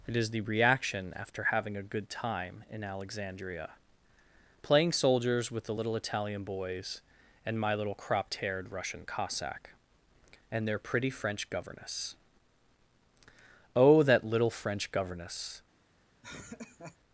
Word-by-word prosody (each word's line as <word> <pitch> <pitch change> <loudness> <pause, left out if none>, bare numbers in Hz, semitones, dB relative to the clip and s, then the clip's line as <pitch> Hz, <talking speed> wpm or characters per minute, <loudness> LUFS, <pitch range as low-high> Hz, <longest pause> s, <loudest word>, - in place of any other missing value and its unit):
It 120 - -5
is 115 -2 +1
the 115 -1 -2
reaction 110 -4 +3
after - - -8
having 105 -2 +1
a 100 - -7
good 105 0 -6
time 105 -3 -5
in 110 -1 -10
Alexandria, 95 -3 -8 0.9
playing 155 +4 +6
soldiers 125 -4 +3
with 115 -1 -6
the 110 - -3
little 115 +1 -2
Italian 105 -2 -3
boys 95 -2 -6 0.4
and 110 0 -2
my 105 -1 +1
little 105 -1 -3
cropped - - -1
haired 95 -1 -4
Russian - - -6
Cossack - - -5 0.8
and 110 -1 -2
their 105 -1 0
pretty 125 +5 0
French 105 -5 -4
governess. - - -6 1.6
Oh, 145 +5 +10
that 120 -5 +6
little 115 +1 +3
French 100 -3 -4
governess 90 -3 -5
110 Hz, 125 wpm, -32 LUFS, 100-115 Hz, 1.6 s, Oh